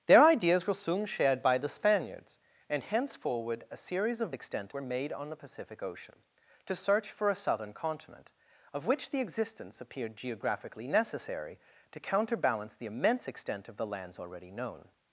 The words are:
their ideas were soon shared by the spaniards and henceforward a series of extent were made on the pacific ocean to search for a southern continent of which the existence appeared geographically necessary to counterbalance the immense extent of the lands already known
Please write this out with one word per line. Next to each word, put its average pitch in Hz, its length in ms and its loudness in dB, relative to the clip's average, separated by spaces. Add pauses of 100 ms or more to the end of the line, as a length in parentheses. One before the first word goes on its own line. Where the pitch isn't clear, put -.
their 208 160 12
ideas 185 420 6
were 208 80 0
soon 190 320 -2
shared 139 380 2
by 127 160 6
the 139 100 -2
spaniards 123 720 0 (280)
and 147 160 -2
henceforward 123 840 -2
a 139 80 -12
series 214 420 -4
of 202 140 -2
extent 104 400 -8
were 139 80 -6
made 131 320 -4
on 147 160 -8
the 151 60 -8
pacific - 480 -12
ocean - 320 -8 (500)
to 190 100 -4
search 208 360 0
for - 180 0
a 196 80 2
southern 110 380 -2
continent - 580 -8 (400)
of 143 140 -6
which 277 240 0
the 269 100 0
existence 208 640 -4
appeared 113 340 -6
geographically 113 720 -4
necessary 101 720 -2 (320)
to - 80 -12
counterbalance 147 760 0
the 120 100 -8
immense 170 420 0
extent 104 400 -8
of 107 80 -14
the 113 100 -2
lands 95 320 -8
already 90 320 -10
known 101 380 -8 (240)